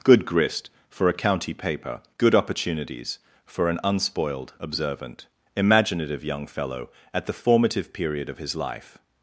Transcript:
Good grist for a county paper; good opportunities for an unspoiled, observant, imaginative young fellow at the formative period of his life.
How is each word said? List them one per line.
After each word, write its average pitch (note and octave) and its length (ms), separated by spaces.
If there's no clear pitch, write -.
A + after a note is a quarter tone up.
Good A#2 220
grist E2 460
for F#2 200
a F2 40
county F#2 400
paper; C#2+ 480
good A#2 160
opportunities D#2 840
for E2+ 240
an E2+ 140
unspoiled, D#2 720
observant, D2 720
imaginative F#2+ 680
young D2 240
fellow C2 420
at F2+ 120
the G2+ 80
formative A#2 580
period D2+ 380
of C2+ 100
his D2+ 160
life. B1+ 420